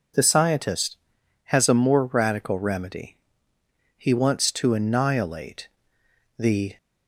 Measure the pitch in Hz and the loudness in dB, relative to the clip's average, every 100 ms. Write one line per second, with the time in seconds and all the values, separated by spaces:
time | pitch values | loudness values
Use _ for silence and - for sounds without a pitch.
0 | _ - 127 156 165 147 - 87 - - | _ 0 2 4 2 0 -4 -6 -8 -10
1 | _ _ _ _ - 139 123 123 127 139 | _ _ _ _ 0 2 4 4 4 2
2 | 127 123 110 104 - 92 101 95 90 87 | 2 0 0 -2 -4 -4 -2 -4 -6 -12
3 | - _ _ _ _ _ _ _ _ _ | -14 _ _ _ _ _ _ _ _ _
4 | 143 120 131 135 - - 127 110 107 120 | -2 2 0 0 -4 -2 0 0 0 0
5 | 139 135 90 80 69 - - _ _ _ | 0 -2 -4 -8 -14 -16 -20 _ _ _
6 | _ _ _ - 113 101 98 - _ _ | _ _ _ -4 0 0 -4 -10 _ _